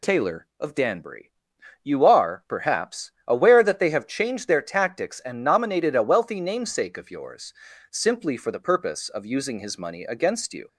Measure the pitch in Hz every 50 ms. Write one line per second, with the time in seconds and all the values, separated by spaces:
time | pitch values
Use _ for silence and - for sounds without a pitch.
0 | - - 196 165 107 90 80 82 _ _ _ _ - 151 - - 131 117 98 87
1 | 73 69 64 52 - _ _ _ _ _ _ _ - - _ _ _ 139 143 135
2 | 143 190 233 160 92 82 90 92 _ _ 113 92 - 156 131 87 87 - - -
3 | - - _ _ _ - 120 123 160 220 247 240 220 202 185 - 185 160 156 143
4 | - - - - 208 240 262 226 - - 165 143 139 - - 196 190 180 185 -
5 | 98 - - - - 127 123 120 123 143 170 220 240 220 190 175 160 156 127 123
6 | 107 117 160 233 226 - 220 190 170 180 208 247 240 - - - 104 90 - -
7 | - - 90 80 67 62 62 - - - _ - - - - - - _ - -
8 | - 214 247 233 - 160 123 113 - 117 101 92 _ - 180 175 - 85 76 -
9 | - - - 104 101 107 123 139 135 135 117 98 101 104 98 - 87 85 82 87
10 | 87 - 120 113 160 180 233 - - - - - - - _